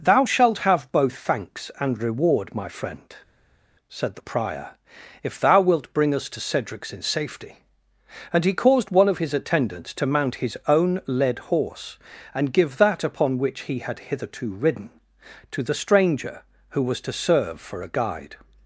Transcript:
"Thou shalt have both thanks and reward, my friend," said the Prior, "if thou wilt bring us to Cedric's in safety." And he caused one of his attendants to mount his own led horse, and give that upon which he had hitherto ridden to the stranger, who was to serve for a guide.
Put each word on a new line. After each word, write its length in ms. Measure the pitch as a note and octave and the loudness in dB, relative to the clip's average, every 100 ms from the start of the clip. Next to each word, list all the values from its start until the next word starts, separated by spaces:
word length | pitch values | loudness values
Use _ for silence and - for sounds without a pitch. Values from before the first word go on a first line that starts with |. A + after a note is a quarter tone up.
"Thou 220 | E3 A3 | 6 4
shalt 360 | C4+ - B3 A3 | 4 4 4 4
have 300 | F#3+ F3 - | 2 0 2
both 200 | D#3 C3+ | 0 0
thanks 560 | - - C3 F#2 - - - | -2 -4 -2 -4 -14 -16 -4
and 240 | C#3 A2 | -4 -2
reward, 540 | A#2 A#2 E3+ C3 G2 | -2 0 2 0 -2
my 140 | A2+ F#2 | -8 -8
friend," 440 | - G2 E2+ _ - _ _ _ _ _ _ _ | -8 -10 -10 _ -20 _ _ _ _ _ _ _
said 280 | - A#2 - | -6 -6 -6
the 120 | - | -6
Prior, 440 | A#2+ G#2+ D2 C2+ - _ - - - | -4 -4 -6 -12 -18 _ -20 -20 -10
"if 180 | C3 - | -10 0
thou 220 | C3+ F#3+ | 4 6
wilt 320 | F3+ E3 - | 6 0 0
bring 200 | - D3 | 0 2
us 140 | C#3 - | 0 -4
to 140 | - | -12
Cedric's 500 | - D3 G#2+ A2+ - | -4 -4 -4 -12 -12
in 80 | G2+ | -10
safety." 640 | - D#3 D3+ - - - _ _ _ _ _ - - | -6 -6 -6 -10 -18 -20 _ _ _ _ _ -20 -2
And 100 | E3+ | 0
he 80 | E3+ | 0
caused 380 | F#3 B3+ C4+ - | 2 4 4 4
one 180 | F3+ G3 | 4 4
of 80 | F3+ | 2
his 160 | D#3+ | -2
attendants 640 | C#3+ - D#3+ A2+ F2 - | -4 0 0 0 -4 -12
to 120 | - C3+ | -4 0
mount 380 | D3 C#3 - | 0 -2 -4
his 140 | A2+ - - | -6 -4 2
own 320 | D3+ F3+ F3+ - | 2 2 -2 -2
led 420 | B2+ C3+ A#2+ - | 0 0 -2 -2
horse, 500 | E3 G#2+ - - - - - - | -2 -2 -8 -18 -20 -20 -20 -10
and 180 | C3+ C#3+ | -4 0
give 240 | D#3 D#3 C3 | 2 0 4
that 260 | G#3 F3+ | 2 2
upon 360 | D#3 - C#3 C3 | -6 0 0 2
which 240 | C3 - | -2 -4
he 160 | - B2+ | -6 -6
had 320 | - A2+ - | -6 -10 -6
hitherto 420 | C3 A2+ - A2+ | -6 -6 -8 -8
ridden 380 | G2 D3+ A#2 G3+ _ _ _ - - _ | 0 0 0 -12 _ _ _ -20 -20 _
to 100 | - | 0
the 120 | B2 | 2
stranger, 680 | D3 - G3+ F#3 D3+ - - _ _ _ | -2 4 6 6 2 -4 -12 _ _ _
who 100 | D3 | -2
was 180 | B2+ B2 | 0 -2
to 140 | - | -6
serve 440 | - - D#3+ F#2 E2 | -4 2 2 2 -10
for 240 | - F#2+ | -12 -12
a 60 | F2+ | -6
guide. 480 | C3 A2 D#2+ C#2+ - - _ | -4 -2 -6 -12 -20 -20 _